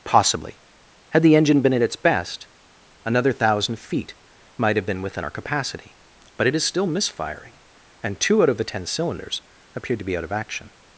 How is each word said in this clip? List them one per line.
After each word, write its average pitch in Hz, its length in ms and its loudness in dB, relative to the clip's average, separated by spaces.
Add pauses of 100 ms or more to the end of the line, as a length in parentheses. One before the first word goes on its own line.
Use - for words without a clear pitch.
Possibly, - 560 2 (500)
had 160 140 2
the 160 120 8
engine 147 260 4
been 131 120 4
at 123 80 2
its 113 140 0
best, - 520 -2 (580)
another 123 260 2
thousand 110 460 0
feet - 360 -6 (440)
might 110 180 2
have 101 100 0
been 95 160 -4
within 95 240 -6
our 78 80 -6
capacity, - 680 -8 (400)
but 113 100 2
it 139 80 2
is 156 100 -2
still 190 220 -2
misfiring, 82 680 -6 (480)
and 101 160 -6
two 214 240 2
out 151 60 6
of 143 80 0
the 107 80 -4
ten 92 220 -8
cylinders 117 540 -6 (340)
appeared 120 240 -4
to 95 60 -10
be 90 120 -2
out 80 80 -4
of 85 80 -8
action. - 380 -8 (260)